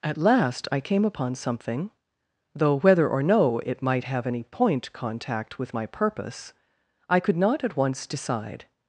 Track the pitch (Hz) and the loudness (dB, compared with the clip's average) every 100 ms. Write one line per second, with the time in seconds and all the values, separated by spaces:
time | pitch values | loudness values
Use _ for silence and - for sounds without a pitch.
0 | 151 151 175 254 135 123 - 139 - 196 | -4 0 4 4 2 -2 -4 -4 0 0
1 | 208 - 127 127 131 117 - 120 196 _ | 0 0 -4 -2 -4 -4 -4 -4 -6 _
2 | _ _ _ _ _ 147 151 139 190 180 | _ _ _ _ _ 0 2 4 6 6
3 | 147 131 147 214 143 117 - 127 131 127 | 4 2 2 4 4 2 -4 -2 0 0
4 | 127 131 123 120 117 - 240 135 - - | 0 -2 -2 -4 -8 0 2 2 -4 -8
5 | 120 113 - 113 110 - 127 117 110 - | -6 -6 -4 -4 -4 -8 -6 -4 -6 -2
6 | 214 - - - - _ _ _ _ _ | -2 -2 -10 -12 -18 _ _ _ _ _
7 | - 180 180 170 196 294 240 139 135 131 | 0 2 2 2 0 0 -2 0 -2 -2
8 | - 147 - 117 107 113 - _ | -8 -8 -4 -6 -6 -14 -18 _